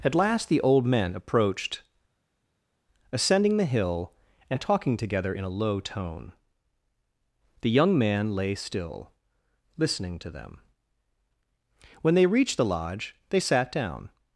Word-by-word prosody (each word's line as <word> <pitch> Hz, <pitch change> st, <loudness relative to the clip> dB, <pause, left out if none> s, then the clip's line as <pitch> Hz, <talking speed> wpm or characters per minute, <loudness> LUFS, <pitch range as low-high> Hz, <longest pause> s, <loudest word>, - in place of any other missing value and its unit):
At -, -, +1 dB
last 215 Hz, +5 st, +2 dB
the 155 Hz, -4 st, +3 dB
old 130 Hz, -1 st, +5 dB
men 110 Hz, -8 st, +1 dB
approached, 100 Hz, +2 st, -1 dB, 1.3 s
ascending 205 Hz, +2 st, +3 dB
the 200 Hz, -, +2 dB
hill, 90 Hz, -, -2 dB, 0.4 s
and 130 Hz, 0 st, -2 dB
talking 190 Hz, -, 0 dB
together 95 Hz, -3 st, -3 dB
in 95 Hz, 0 st, -6 dB
a 95 Hz, +1 st, -7 dB
low 105 Hz, -2 st, -1 dB
tone. 95 Hz, -4 st, -9 dB, 1.3 s
The 120 Hz, -, 0 dB
young 155 Hz, +10 st, +5 dB
man 105 Hz, -3 st, +1 dB
lay 95 Hz, +1 st, -2 dB
still, 95 Hz, -4 st, -8 dB, 0.7 s
listening 105 Hz, -, -2 dB
to 85 Hz, -, -12 dB
them. 75 Hz, -4 st, -17 dB, 1.4 s
When 160 Hz, +1 st, +4 dB
they 185 Hz, 0 st, +7 dB
reached 255 Hz, +6 st, +2 dB
the 130 Hz, -, +3 dB
lodge, 90 Hz, +1 st, -5 dB, 0.2 s
they 190 Hz, -1 st, +3 dB
sat 130 Hz, -8 st, +1 dB
down. -, -, -6 dB
115 Hz, 135 wpm, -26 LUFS, -, 1.4 s, they